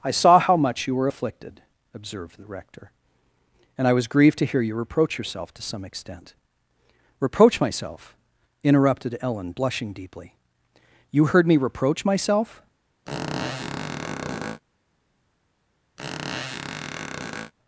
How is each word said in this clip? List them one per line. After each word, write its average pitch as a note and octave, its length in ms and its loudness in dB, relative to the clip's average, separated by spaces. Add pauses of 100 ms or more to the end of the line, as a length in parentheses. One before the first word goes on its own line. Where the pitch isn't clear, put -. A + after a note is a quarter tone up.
"I C3+ 80 -2
saw F3 280 8
how F3 180 4
much C3+ 300 0
you C3 80 -2
were C3 120 0
afflicted," - 560 -6 (320)
observed G2+ 440 -12
the G2+ 80 -20
rector; - 460 -16 (840)
"and C3 80 -2
I B2 80 4
was B2 140 0
grieved C#3+ 300 6
to D3+ 80 2
hear C3+ 160 0
you A2 140 -4
reproach C3+ 420 -2
yourself F#2+ 380 -10
to - 60 -18
some G2 220 -10
extent," - 500 -16 (840)
"Reproach G#3 400 6
myself!" - 560 -6 (480)
interrupted C3+ 560 4
Ellen, G#2 320 -6
blushing A#2+ 400 -4
deeply. F#2 420 -16 (800)
"You D3+ 140 4
heard E3+ 220 4
me E3 100 6
reproach C3 480 0
myself?" G#3 560 -2 (4000)